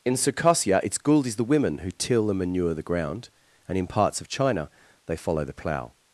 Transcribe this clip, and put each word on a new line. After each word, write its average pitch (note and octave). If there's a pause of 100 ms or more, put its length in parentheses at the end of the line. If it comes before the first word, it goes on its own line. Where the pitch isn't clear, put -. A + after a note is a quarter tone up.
In B2+
Circassia C3
its -
gould D3
is A2
the A#2
women A2
who F2+
till A2
and F#2+
manure F2+
the D#2
ground, F2 (380)
and F2+
in F#2
parts F#2+
of E2
China A2+ (360)
they E2
follow D#2
the B1+
plough. C2+ (220)